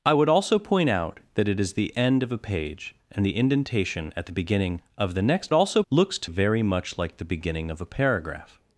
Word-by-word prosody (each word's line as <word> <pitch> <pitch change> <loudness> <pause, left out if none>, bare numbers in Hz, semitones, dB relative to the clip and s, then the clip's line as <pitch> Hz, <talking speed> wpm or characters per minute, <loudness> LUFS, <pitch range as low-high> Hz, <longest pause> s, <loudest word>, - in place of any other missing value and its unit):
I 150 - +5
would 150 +1 +5
also 195 +6 +5
point 195 -6 +2
out 85 -9 -2 0.2
that 105 -1 +2
it 100 -1 0
is 95 -2 -1
the 105 0 -2
end 130 +2 +3
of 125 - -5
a 120 - -2
page, 80 -9 -6 0.2
and 100 - -1
the 100 0 0
indentation 115 - 0
at - - -6
the - - -14
beginning 95 -1 -1 0.2
of 100 -4 -1
the 95 - -1
next 155 - +1
also 195 +6 +5
looks 190 +3 +3
to 85 - -7
very 100 +6 +1
much 95 -3 -2
like 85 -1 -5
the - - -8
beginning 80 -1 -5
of 80 - -9
a 90 - -8
paragraph. 90 - -2
100 Hz, 225 wpm, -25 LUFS, 90-135 Hz, 0.2 s, I